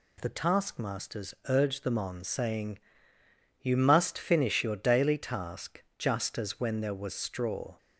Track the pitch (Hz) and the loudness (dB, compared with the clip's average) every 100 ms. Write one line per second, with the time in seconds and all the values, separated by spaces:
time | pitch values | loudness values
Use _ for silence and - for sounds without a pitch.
0 | _ - 117 - 165 196 190 - 107 98 | _ -8 -8 -2 0 2 0 -6 -6 -6
1 | - 110 98 - - 131 143 - 131 113 | -8 -10 -10 -12 0 2 2 0 -2 0
2 | 95 90 92 - 117 110 107 101 _ _ | -2 -6 -6 -2 -2 -2 -4 -8 _ _
3 | _ _ _ _ _ _ 127 127 131 160 | _ _ _ _ _ _ 0 4 6 6
4 | - - - 165 120 - 113 104 123 120 | 4 -8 2 2 4 0 -2 0 4 4
5 | 143 151 - 117 87 87 - - _ _ | 4 0 -2 -6 -4 -8 -12 -16 _ _
6 | 139 110 - - 104 - 120 110 107 98 | -2 0 -2 -4 -6 -4 -2 -2 -2 -4
7 | 98 - - - 120 92 85 - _ | -6 -6 -8 -4 -2 -2 -8 -14 _